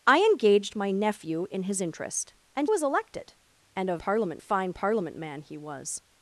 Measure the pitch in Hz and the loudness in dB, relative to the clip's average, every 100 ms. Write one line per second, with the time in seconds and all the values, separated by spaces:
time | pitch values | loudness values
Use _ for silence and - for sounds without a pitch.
0 | - 294 440 359 214 202 202 214 196 190 | 6 6 6 6 6 6 4 -6 -2 0
1 | 214 208 160 160 185 190 185 190 175 - | 0 -2 -6 -4 -4 -6 -4 -4 -4 -6
2 | - - - _ _ - 294 427 294 339 | -8 -8 -8 _ _ -4 0 0 2 -2
3 | - - - _ _ _ _ - 190 165 | -4 -14 -14 _ _ _ _ -4 -2 -2
4 | - 214 190 147 - 202 185 175 196 226 | 0 0 0 -6 -2 -2 -2 -2 -2 0
5 | 165 - 160 143 147 151 151 139 131 - | -2 -8 -10 -12 -14 -14 -12 -12 -10 -12
6 | _ _ | _ _